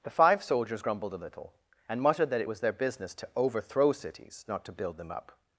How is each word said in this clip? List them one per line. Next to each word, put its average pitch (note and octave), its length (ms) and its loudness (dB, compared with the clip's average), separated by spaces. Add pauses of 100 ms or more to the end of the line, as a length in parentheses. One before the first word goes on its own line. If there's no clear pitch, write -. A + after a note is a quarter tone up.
The D3 60 -8
five F3+ 340 6
soldiers A2+ 380 0
grumbled G#2 340 -2
a F#2+ 40 -8
little, D#2+ 360 -12 (360)
and A#2 120 -4
muttered D3+ 300 4
that A#2+ 100 0
it - 80 -2
was G#2+ 140 -6
their A2 120 2
business A2+ 420 -4
to - 220 -12
overthrow C3 560 2
cities, - 560 -10
not G2+ 160 -6
to G#2 80 -14
build F2 240 -6
them E2 140 -12
up. - 280 -12 (200)